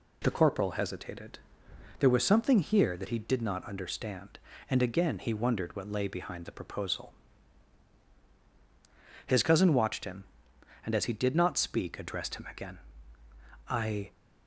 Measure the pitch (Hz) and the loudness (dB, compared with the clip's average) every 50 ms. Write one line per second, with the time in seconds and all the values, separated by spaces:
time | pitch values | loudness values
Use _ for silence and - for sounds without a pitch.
0 | _ _ _ _ - 131 - - 160 147 - - 101 92 - - 104 95 95 90 | _ _ _ _ -2 -2 4 4 4 4 4 2 -2 -2 0 -2 -4 -4 -6 -10
1 | - - 104 104 107 113 - - - - - _ - - - - - - - - | -4 -4 -4 -4 -4 -12 -16 -18 -20 -20 -20 _ -20 -20 -18 -18 -18 -18 -2 4
2 | - 131 123 117 - - 196 226 - - 262 208 151 - 208 214 143 92 90 90 | 6 6 6 6 6 6 6 6 8 6 6 6 6 4 4 4 4 4 2 -4
3 | 95 - 120 113 104 - 131 120 117 107 92 92 - - 101 95 95 - - - | -4 -4 -4 -4 0 -2 -2 0 0 -2 -2 -2 -4 -6 -6 -6 -6 -8 -6 -8
4 | - 107 98 92 95 - - - _ - - - - - 135 123 123 120 117 165 | -6 -8 -8 -8 -12 -14 -20 -20 _ -20 -20 -20 -4 0 2 2 2 2 2 0
5 | 180 160 110 90 - 120 113 104 117 127 120 - 90 85 - 98 95 104 104 104 | 0 0 -2 -2 -2 -2 -2 0 0 0 0 0 -2 -6 -6 -10 -8 -4 -4 -2
6 | 101 95 - 90 - - 90 87 87 - - - - - - - 101 92 - - | -2 -2 -4 -8 -8 -8 -10 -10 -10 -12 -12 -12 -14 -8 -6 -6 -4 -4 -4 -6
7 | - - - - _ - _ _ _ _ _ - _ _ _ _ _ _ _ _ | -8 -18 -20 -20 _ -20 _ _ _ _ _ -20 _ _ _ _ _ _ _ _
8 | _ _ - - _ _ _ _ _ _ _ - - _ _ _ _ _ _ - | _ _ -20 -20 _ _ _ _ _ _ _ -20 -20 _ _ _ _ _ _ -20
9 | - - - - - - 139 123 - - 165 156 190 180 147 127 110 110 - - | -20 -20 -20 -20 -2 0 2 2 4 4 4 6 6 4 6 4 2 0 -2 -6
10 | - 98 92 98 98 - - - _ _ _ - - - - - - 113 110 104 | -8 -10 -10 -10 -16 -18 -20 -20 _ _ _ -20 -20 -20 -20 -10 -6 -2 -2 0
11 | - - 110 - 131 131 135 165 175 175 139 - - - - 120 95 85 - - | 0 -2 -2 0 0 2 2 2 2 2 0 -2 -4 -2 -2 -4 -4 -4 -6 -10
12 | 90 - - 90 - - - - - - - - 98 92 92 - - - - - | -10 -8 -8 -6 -6 -8 -10 -10 -12 -14 -10 -10 -10 -10 -12 -14 -18 -20 -20 -20
13 | - - - - - - - - - - - - - - 135 117 110 110 107 104 | -20 -20 -20 -20 -20 -20 -20 -20 -20 -20 -20 -20 -8 -4 -4 -2 -2 -2 -2 -4
14 | 98 - - _ _ _ _ _ _ | -6 -8 -14 _ _ _ _ _ _